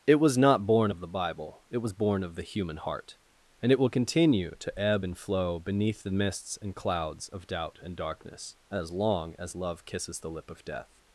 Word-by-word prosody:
It 145 Hz, -, +11 dB
was 155 Hz, -3 st, +6 dB
not 135 Hz, -4 st, +7 dB
born 110 Hz, 0 st, +6 dB
of 100 Hz, -4 st, -4 dB
the 90 Hz, -, -10 dB
bible. 85 Hz, -4 st, -5 dB
It 120 Hz, -, -2 dB
was 115 Hz, -2 st, -3 dB
born 100 Hz, -1 st, +1 dB
of 85 Hz, -2 st, -10 dB
the 90 Hz, -, -7 dB
human 85 Hz, -3 st, -5 dB
heart, -, -, -7 dB, 0.4 s
and 120 Hz, +3 st, +5 dB
it 135 Hz, -, +6 dB
will 130 Hz, -, +6 dB
continue 125 Hz, -, +4 dB
to -, -, -7 dB
ebb 105 Hz, -1 st, +2 dB
and 90 Hz, -1 st, -5 dB
flow 90 Hz, -4 st, -1 dB
beneath 105 Hz, +5 st, -1 dB
the 100 Hz, -, -6 dB
mists 100 Hz, 0 st, -1 dB
and 100 Hz, -3 st, -9 dB
clouds 85 Hz, -5 st, -3 dB
of -, -, -13 dB
doubt -, -, -6 dB
and 90 Hz, 0 st, -11 dB
darkness -, -, -8 dB
as 90 Hz, -5 st, -5 dB
long 90 Hz, -4 st, 0 dB
as 90 Hz, 0 st, -9 dB
love 90 Hz, -2 st, -6 dB
kisses -, -, -6 dB
the -, -, -9 dB
lip 80 Hz, -, -11 dB
of -, -, -16 dB
death. -, -, -9 dB
100 Hz, 215 wpm, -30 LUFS, 85-110 Hz, 0.4 s, It